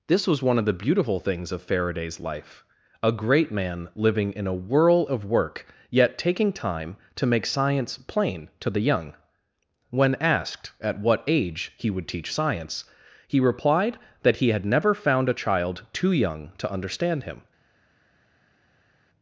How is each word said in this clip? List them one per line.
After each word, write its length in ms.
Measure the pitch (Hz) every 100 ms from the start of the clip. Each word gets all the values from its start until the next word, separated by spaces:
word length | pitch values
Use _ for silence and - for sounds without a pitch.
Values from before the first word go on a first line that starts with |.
| -
This 200 | 190 196
was 160 | 147
one 140 | 127 120
of 80 |
the 80 | 107
beautiful 460 | 90 107 185 113 95
things 340 | 98 87 87
of 100 | 87
Faraday's 580 | - 92 87 85 82 82
life, 440 | 80 76 - - _ _ _ _
a 100 | 113
great 400 | 113 107 147 170
man 360 | 104 92 87 85
living 380 | 104 110 104 101
in 140 | 101 95
a 80 |
whirl 520 | 92 92 139 170 175 139
of 160 | 123
work, 420 | 101 110 80 - - - _
yet 280 | 123 120 -
taking 340 | 175 180 208
time 440 | 196 101 82 80 104 _ -
to 100 | 127
make 200 | 117 -
science 520 | - 139 139 120 -
plain 520 | - 214 185 87 78 _
to 100 | 123
the 100 | 104
young. 360 | 117 113 78 - _ _ _ _ _ _ _
When 260 | 127 135
asked 560 | 127 165 113 - - - _
at 180 | 107 98
what 260 | 107 110 -
age 460 | 160 92 80 - _
he 120 | 113
would 180 | 92 85
teach 260 | 85 -
science, 520 | - 156 92 80 - - _ - - _
he 120 | 139
replied 580 | 127 120 147 160 214 233 - _
that 160 | 127 123
he 120 | 123
had 160 | 107 101
never 280 | 127 208
found 360 | 202 147 131 127
a 40 |
child 520 | 120 - 95 87 90 -
too 200 | - 190
young 400 | 170 92 78 78 -
to 140 | -
understand 520 | 95 92 - 175 156
him. 220 | 104 71 _ _ _ _ _ _ _ _ _ _ _ _ _ _ _ _ _ _